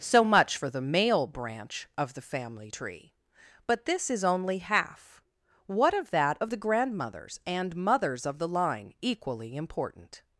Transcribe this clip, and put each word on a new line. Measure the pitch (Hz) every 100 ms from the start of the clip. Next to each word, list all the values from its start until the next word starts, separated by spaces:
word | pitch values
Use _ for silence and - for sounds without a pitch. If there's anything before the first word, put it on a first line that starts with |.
So | - 240
much | 220 208 143 -
for | 139
the | 131
male | 135 170 226 202 135
branch | 131 120 110 107 - - -
of | 135
the | 131
family | - 139 117 110 107
tree, | - 110 85 - _ _ _ - _
but | - 233 -
this | 359 -
is | 233
only | 185 185 185 185
half. | 175 208 165 - - - _ _ _ _
What | - 196 302
of | 403 294
that | 165 143 151
of | 220
the | 226
grandmothers | 214 220 262 202 117 80 - - -
and | 180 185 170
mothers | 190 262 160 123 147
of | 143
the | 165
line | 175 175 113 101 -
equally | - 220 - 113 113 135
important? | 160 - 123 - 85 - _